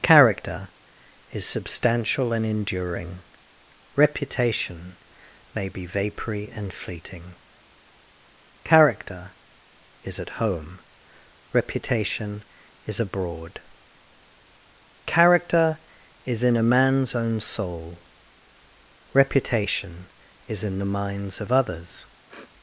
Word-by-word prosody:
Character - - +6 0.6
is - - -1
substantial 120 +1 +1
and 115 -1 0
enduring; 90 -5 -4 0.7
reputation 120 - 0 0.6
may 95 - -3
be 95 -1 -9
vapory 105 +3 -4
and 100 -4 -7
fleeting. 90 0 -11 1.3
Character 100 - +4 0.7
is - - -4
at - - -8
home; 95 -4 -3 0.7
reputation 105 -2 -1 0.4
is 105 - -3
abroad. 90 -6 -5 1.4
Character 170 -2 +5 0.4
is 125 -1 -1
in 120 -1 +4
a 115 - +2
man's 130 +2 +4
own 115 -2 -1
soul; 85 -3 -2 1.1
reputation 110 -10 +1 0.4
is 110 -3 -3
in 95 -2 -3
the 100 0 -2
minds 100 0 -4
of 105 - -6
others. 90 -11 -1
105 Hz, 85 wpm, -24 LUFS, 90-120 Hz, 1.4 s, Character